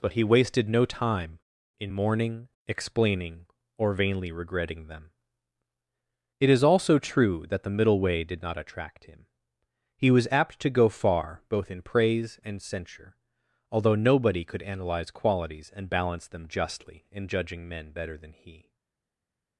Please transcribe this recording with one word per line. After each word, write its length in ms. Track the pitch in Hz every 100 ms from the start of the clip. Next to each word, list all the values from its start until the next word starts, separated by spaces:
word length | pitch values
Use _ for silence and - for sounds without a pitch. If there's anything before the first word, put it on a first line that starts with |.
But 120 | 101
he 100 | 117
wasted 440 | 110 120 120 - 107
no 180 | 117
time 540 | 123 - 117 104 80 80 _ _ _ _
in 160 | 101
mourning, 580 | 98 104 110 113 113 123 _ -
explaining, 800 | - - - 113 95 85 82 85 _ _ -
or 160 | 107
vainly 400 | 98 98 95 90
regretting 560 | 82 85 90 82 82 78
them. 240 | 80 80 _ _ _ _ _ _ _ _ _ _ _ _ _
It 100 | 135
is 140 | 131
also 340 | 147 185 - 151
true 480 | - - 113 82 -
that 140 | 98
the 80 | 104
middle 300 | 101 110 101
way 240 | 92 85
did 180 | 82 80
not 160 | 85 80
attract 460 | 78 - 76 _
him. 220 | - 78 _ _ _ _ _ _ _ _
He 140 | 131
was 160 | 123 117
apt 260 | 135 165 -
to 120 | 147
go 180 | 123 113
far, 560 | - 107 87 80 - _
both 220 | 104 95
in 100 | 92
praise 600 | - 120 113 113 113 -
and 180 | 110 101
censure, 560 | - 98 87 - 92 _ _ _ _ _ _
although 240 | 110 110
nobody 480 | 107 117 139 113 90
could 200 | 85 95
analyze 500 | 98 98 90 85 85
qualities 580 | - 113 95 80 78 78
and 140 | 101 95
balance 380 | 90 90 85 -
them 220 | 87 82
justly 560 | 95 82 - - 82 _
in 160 | 101 95
judging 400 | 95 82 85 85
men 240 | 85 78
better 240 | 80 82 78
than 160 | 80
he. 400 | 80 90 78 _ _ _ _ _ _ _ _ _